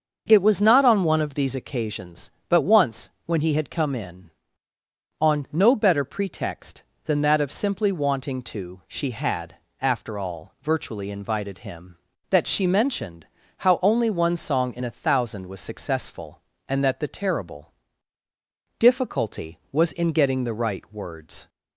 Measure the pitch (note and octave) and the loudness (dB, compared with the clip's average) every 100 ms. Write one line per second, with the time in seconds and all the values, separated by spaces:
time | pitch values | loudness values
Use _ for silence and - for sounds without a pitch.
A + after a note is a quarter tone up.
0 | _ _ - G#3+ G3 F#3+ G#3 B3+ C4+ G#3+ | _ _ 4 6 6 4 6 6 6 4
1 | E3+ D#3 D3+ C#3 C3+ B2+ - C3 A2 - | 4 2 0 0 -2 -2 -4 -4 -4 -6
2 | F2+ E2+ - _ _ E3+ C#3+ G#3+ C3+ - | -10 -14 -20 _ _ 2 6 4 4 -2
3 | - _ - E3 D#3+ D3 C#3+ - D3+ C3 | -18 _ -4 0 2 0 -2 -2 -2 -2
4 | F#2 F2+ F2 _ _ _ _ _ _ _ | -8 -12 -20 _ _ _ _ _ _ _
5 | _ _ D#3 D3 C#3 D#3+ G#3 B3 G3+ D3 | _ _ 0 0 -2 2 4 4 2 2
6 | C3+ - G3 - A2+ F2 - - _ _ | -2 -4 -6 -2 -4 -4 -14 -20 _ _
7 | - D3 D3 D3+ C#3+ - G3+ G3 G#3 F3+ | -2 0 2 2 0 -2 -4 0 -2 0
8 | C#3+ C3+ C#3 C3 - A2 F2+ F2+ _ - | 0 -2 -2 -6 -6 -8 -8 -12 _ -6
9 | C3 A2 C3+ F2+ E2 - _ _ C3+ A#2+ | -6 -2 -2 -2 -6 -16 _ _ -2 -2
10 | - G#2 F#2+ E2 D#2+ _ - D#3+ - G#2 | -4 -6 -4 -6 -14 _ -2 -2 -2 -6
11 | G2+ G2+ G2+ G#2+ G2+ F#2+ G#2+ E2+ F2+ E2+ | -6 -6 -4 -4 -4 -10 -12 -12 -14 -20
12 | _ _ _ F#3 - - F#3 F#3+ C4 - | _ _ _ 0 2 -2 2 2 0 -4
13 | F#2 E2 - _ _ _ F#3 F3 F#3+ A#3 | -8 -10 -20 _ _ _ 0 4 2 2
14 | A#3 F3 E3+ E3+ - C3+ B2+ B2 B2+ - | 0 0 0 0 0 0 0 -4 -6 -4
15 | D#3+ C#3 A#2+ G2 F2+ F#2+ - A2+ - C3 | 0 0 0 -6 -8 -10 -10 -10 -4 -4
16 | - - D#2 - _ _ - C3+ C#3 B2+ | -4 -12 -14 -16 _ _ -4 0 0 -2
17 | D3 - G3 C#3+ F2 D2 - _ _ _ | -8 -4 -4 -4 -6 -14 -16 _ _ _
18 | _ _ _ _ _ _ _ _ A3+ B3 | _ _ _ _ _ _ _ _ 4 4
19 | B3 D3 A2+ - D#2+ - _ C#3+ E3+ - | -4 -2 -4 -4 -10 -12 _ 0 0 2
20 | E3+ D#3 C#3 C3 A#2+ A2 A2+ G2 _ G#2 | 0 2 2 2 -2 -2 -2 -4 _ -8
21 | F#2 D#2+ D#2 - - _ _ | -8 -10 -14 -18 -18 _ _